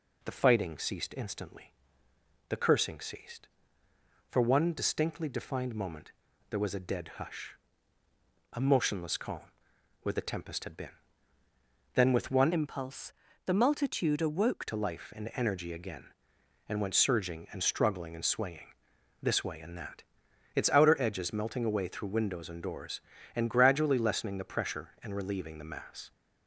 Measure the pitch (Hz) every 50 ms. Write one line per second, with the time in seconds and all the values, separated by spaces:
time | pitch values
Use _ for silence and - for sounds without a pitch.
0 | _ _ _ _ _ 110 - - - 131 123 104 98 82 80 - - - 104 87
1 | - - - 135 113 104 - - 92 80 - - - - _ _ _ _ _ _
2 | _ _ _ _ _ _ _ _ _ _ 110 - - - 151 123 - - 82 76
3 | - - - - - - - - - _ _ _ _ _ _ _ _ _ _ _
4 | _ _ _ _ _ _ - 135 120 117 131 143 165 175 160 - 110 - - -
5 | 156 165 - - 165 143 120 120 - - 139 127 127 127 113 107 98 87 80 76
6 | - - _ _ _ _ _ _ _ _ - 101 104 95 95 95 92 - 101 90
7 | 85 - - - 90 - - - - - - _ _ _ _ _ _ _ _ _
8 | _ _ _ _ _ _ _ _ _ _ - 120 131 139 139 127 - - 104 92
9 | 87 85 - - - - 87 78 - - _ _ _ _ _ _ _ _ _ _
10 | _ 104 - 101 - - - 95 - - 98 - - 98 82 - 82 - - _
11 | _ _ _ _ _ _ _ _ _ _ _ _ _ _ _ _ _ _ _ 139
12 | 123 131 127 117 - - 131 131 131 156 175 165 151 - - 143 131 131 - -
13 | - - _ _ _ _ _ _ _ - 180 202 233 277 294 - 294 - - -
14 | 175 151 147 147 165 156 151 165 208 247 - _ - - 110 107 104 92 82 80
15 | - - - - 107 104 - - 123 110 98 87 87 85 82 82 90 95 80 67
16 | - - _ _ _ _ _ _ _ _ _ _ _ - 107 104 104 98 - -
17 | - - 127 110 92 90 82 80 82 - - 95 - - - - 127 110 98 92
18 | 85 82 82 85 - - - - 107 90 82 76 - - - _ _ _ _ _
19 | _ _ _ _ - 123 110 - - 98 82 78 80 82 85 87 78 - - -
20 | - _ _ _ _ _ _ _ _ _ _ - - - - 143 156 151 156 -
21 | 131 113 104 95 87 - - 104 107 113 - 127 120 113 104 101 92 85 - -
22 | 110 98 101 113 110 101 90 85 82 87 82 85 85 95 82 71 76 82 - -
23 | _ - - - - - - 120 117 113 113 123 127 131 139 143 156 147 139 123
24 | 113 110 98 - - 101 98 95 95 - - 120 101 - - - 78 - - _
25 | - 110 98 101 95 92 101 95 85 80 80 78 78 78 80 67 - - - -
26 | - - _ _ _ _ _ _ _